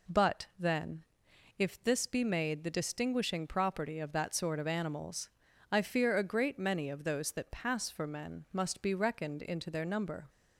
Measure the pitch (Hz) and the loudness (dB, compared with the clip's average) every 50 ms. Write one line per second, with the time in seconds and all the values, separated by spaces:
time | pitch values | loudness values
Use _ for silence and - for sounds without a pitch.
0 | _ - 170 202 202 180 - - - - _ - 175 170 165 151 160 165 160 160 | _ 2 4 6 6 6 4 0 -10 -14 _ -2 0 2 2 2 -2 -6 -8 -10
1 | - _ _ _ _ _ - - - - _ - 196 180 - - - 226 254 - | -12 _ _ _ _ _ -20 -20 -20 -20 _ 0 0 0 0 -2 2 2 2 2
2 | - - - 247 247 220 190 165 160 156 156 151 160 170 160 180 165 - - - | 2 0 0 0 2 2 2 2 2 0 0 -2 -2 -2 -2 0 -2 -2 -2 -2
3 | 240 254 247 247 202 - 185 165 160 151 - 185 190 190 - - 151 147 156 160 | 0 0 2 0 0 0 -2 -2 -4 -2 0 2 2 2 0 -2 -4 -4 -4 -4
4 | 156 147 151 156 156 - - - 180 165 156 151 147 156 165 170 170 156 147 147 | -6 -2 0 -2 -2 0 -2 -2 0 0 0 0 0 0 0 0 0 -2 -2 -4
5 | - - 175 - - - _ _ _ _ _ - - _ 196 214 196 - - 254 | -6 -6 -6 -8 -8 -10 _ _ _ _ _ -20 -4 _ 2 2 2 2 2 4
6 | 247 240 214 190 202 175 208 220 254 285 - - 190 190 190 170 147 139 143 143 | 4 4 4 2 2 2 2 2 2 2 0 -2 0 0 0 0 0 -4 -4 -2
7 | 151 160 151 139 156 - - 160 - _ - - - 240 254 220 - - - - | -2 0 0 0 -2 -2 -4 -4 -6 _ -10 -4 -2 -2 0 0 -2 -6 -4 -4
8 | 160 147 147 147 151 165 165 170 156 _ - 185 185 180 - - - 196 190 180 | -4 -4 -4 -6 -6 -8 -8 -10 -10 _ -2 0 0 0 -2 -2 0 0 2 2
9 | 208 233 233 - 160 151 147 147 - - 175 165 - 165 160 160 160 170 196 214 | 2 0 0 -2 -4 -4 -4 -6 -4 -4 -4 -4 -4 -4 -4 -2 0 0 0 0
10 | 208 170 156 175 151 135 _ _ _ _ _ | 0 -2 -4 -8 -8 -14 _ _ _ _ _